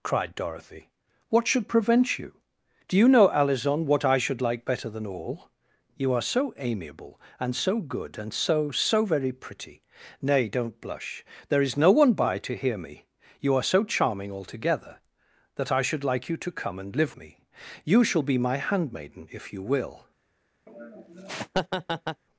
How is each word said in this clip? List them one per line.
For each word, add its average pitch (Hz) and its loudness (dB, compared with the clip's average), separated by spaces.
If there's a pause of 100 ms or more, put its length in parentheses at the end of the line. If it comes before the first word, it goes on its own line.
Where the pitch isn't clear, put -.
cried 92 -2
Dorothy. 82 -10 (400)
"What 233 2
should 247 0
prevent 233 2
you? - -12 (480)
Do 180 2
you 220 8
know, 247 8
Alizon, 143 2
what 143 2
I 135 4
should 127 -4
like 120 -2
better 123 -4
than 110 -8
all? 98 -8 (440)
You 131 0
are 123 0
so 269 -2
amiable, 82 -8 (180)
and 127 -4
so 214 -2
good, 120 -6
and 110 -8
so 156 0
so 220 0
very 143 0
pretty; - -16 (360)
nay, 135 2
don't 117 -4
blush - -10 (260)
there 143 4
is 139 0
no 156 8
one 262 6
by 104 0
to 117 -6
hear 120 -2
me 73 -12 (340)
you 139 2
are 131 4
so 190 4
charming 101 0
altogether, 113 -4 (540)
that - -4
I 135 2
should 139 -2
like 127 -2
you 165 -2
to - -6
come 95 -6
and 98 -10
live 147 0
me. 78 -20 (400)
You 226 4
shall 151 2
be 127 2
my 123 0
handmaiden 92 -4
if - -12
you 95 -8
will." 104 -4 (2250)